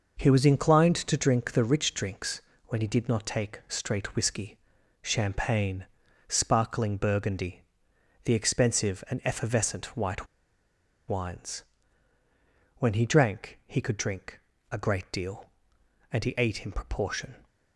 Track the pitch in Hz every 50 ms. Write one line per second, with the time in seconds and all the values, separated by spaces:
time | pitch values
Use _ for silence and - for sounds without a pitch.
0 | _ _ _ - - 147 131 135 131 147 139 - - - 156 151 160 175 170 -
1 | - - 156 143 - 143 127 120 - - - 131 117 110 143 151 - - - -
2 | 107 95 92 - - - - - _ _ _ _ _ - - 110 110 104 - 123
3 | 113 - 120 107 - - - 113 107 - - - _ - - - - - 113 101
4 | - - - 113 - - - - 98 - - _ _ _ _ _ _ _ _ _
5 | - - - - 107 98 95 - - - 117 107 101 95 95 95 95 _ _ _
6 | _ _ _ _ _ - - - - - 127 113 113 - - - 113 104 104 98
7 | - 104 101 101 101 107 98 90 95 90 - - _ _ _ _ _ _ _ _
8 | _ _ _ _ _ - 120 107 - - - - 123 120 113 - - 104 92 -
9 | - - - - - 131 - - - 110 123 113 101 - - 95 - - - 120
10 | 107 92 92 - - _ _ _ _ _ _ _ _ _ _ _ _ _ _ _
11 | _ - 104 95 90 90 87 - - - - - _ _ _ _ _ _ _ _
12 | _ _ _ _ _ _ _ _ _ _ _ _ _ _ _ _ - 120 98 110
13 | 120 113 - 156 135 107 95 - - - - _ _ _ - 127 - - 110 -
14 | - 120 98 92 _ - - - _ _ _ _ _ _ - 104 - 113 101 92
15 | - _ - 104 87 92 101 - - _ _ _ _ _ _ _ _ _ _ _
16 | _ _ - 120 - 127 - - 123 113 - - - 104 - - - - - -
17 | 104 87 - - - - - - _ _ _ _ _ _ _